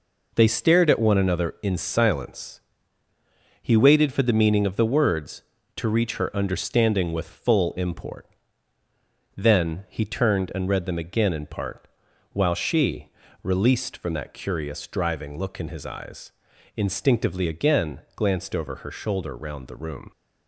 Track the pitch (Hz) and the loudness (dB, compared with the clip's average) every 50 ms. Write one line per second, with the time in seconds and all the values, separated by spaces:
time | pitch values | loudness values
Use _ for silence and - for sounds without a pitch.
0 | _ _ _ _ _ _ _ - 113 110 - - - 165 170 180 175 151 135 - | _ _ _ _ _ _ _ 4 4 4 4 0 2 4 4 4 4 4 2 4
1 | 113 107 104 98 95 95 87 82 87 82 - _ - 101 92 85 - - - 117 | 4 4 4 4 4 2 2 0 0 -4 -4 _ -4 -2 -2 -2 -4 -2 0 2
2 | 117 110 85 71 62 - - - - - - _ _ _ _ _ _ _ _ _ | 2 2 2 0 -4 -10 -12 -16 -16 -16 -18 _ _ _ _ _ _ _ _ _
3 | _ _ _ _ _ _ _ _ _ _ _ _ _ - 113 110 117 139 151 147 | _ _ _ _ _ _ _ _ _ _ _ _ _ 2 4 6 8 6 6 6
4 | 156 143 - - 127 120 110 110 110 107 104 104 101 98 95 - 113 113 127 151 | 4 2 2 0 2 2 4 4 4 4 4 4 2 0 0 0 0 2 2 2
5 | 147 107 85 78 76 - - - _ _ _ _ _ _ _ - - 110 107 117 | 2 2 0 0 -4 -8 -16 -18 _ _ _ _ _ _ _ -4 -2 0 2 0
6 | 117 - - - 92 - - 101 101 90 92 - - - - 120 113 113 104 98 | 0 -2 -2 -4 -4 -2 0 -2 0 0 -2 -4 -4 -2 2 2 2 4 2 0
7 | 87 85 82 82 78 - - _ _ - 113 101 90 82 - 90 90 90 82 - | 0 0 -2 -4 -6 -8 -16 _ _ 2 2 2 2 0 -2 -2 -4 -4 -4 -6
8 | - - - - - _ _ _ _ _ _ _ _ _ _ _ _ _ _ _ | -10 -10 -12 -12 -16 _ _ _ _ _ _ _ _ _ _ _ _ _ _ _
9 | _ _ _ _ _ _ _ 107 98 113 107 92 85 82 80 90 98 _ - - | _ _ _ _ _ _ _ 0 4 4 4 4 4 0 -2 -6 -8 _ -4 -4
10 | 107 - - - 120 110 101 95 95 - - 92 92 92 98 95 85 92 87 85 | -4 -4 0 0 2 2 2 2 0 -2 -4 -4 0 0 0 0 0 -2 -4 -4
11 | 82 85 - 113 107 95 82 76 76 - - - 69 62 52 - _ _ _ _ | -6 -4 -2 0 0 0 0 -2 -6 -8 -8 -8 -8 -8 -8 -12 _ _ _ _
12 | _ _ _ _ _ _ _ 95 95 90 85 - - - - 160 143 90 71 73 | _ _ _ _ _ _ _ 0 2 2 0 -2 -4 -2 0 0 0 0 -2 -6
13 | - _ _ _ _ - - _ - 95 92 92 101 127 131 117 - - - - | -12 _ _ _ _ -20 -20 _ -2 0 0 4 4 2 2 2 -2 -10 -14 -8
14 | - 87 82 76 65 - - - - 101 90 82 76 71 71 - - - - 98 | -6 -4 -4 -4 -6 -8 -14 -8 -6 -4 -4 -2 -4 -6 -8 -10 -12 -8 -4 -2
15 | 87 85 82 76 73 71 73 76 95 95 - - 82 78 82 76 76 69 53 50 | -2 -2 -2 -4 -6 -10 -6 -6 -6 -6 -6 -8 -8 -6 -6 -8 -10 -10 -10 -10
16 | 50 - - - - - _ _ _ _ _ _ _ _ _ - 104 95 - - | -12 -14 -14 -16 -18 -20 _ _ _ _ _ _ _ _ _ -2 -2 -2 -2 0
17 | _ 139 123 113 - 98 90 92 92 82 80 - - 151 156 120 85 78 69 69 | _ 2 2 2 0 -2 -2 -2 -2 -2 -2 0 2 2 2 2 0 -2 -6 -10
18 | - _ _ - 110 101 95 90 - - - 87 76 - 67 - - 73 - - | -16 _ _ -2 0 0 0 0 -2 -4 -4 -4 -4 -6 -8 -10 -10 -12 -12 -6
19 | - 110 98 95 - 71 64 58 69 76 73 69 65 - 65 58 78 80 71 57 | -4 -4 -2 -2 -4 -6 -8 -8 -8 -8 -8 -8 -10 -12 -12 -8 -8 -8 -8 -8
20 | 50 - _ _ _ _ _ _ _ | -12 -16 _ _ _ _ _ _ _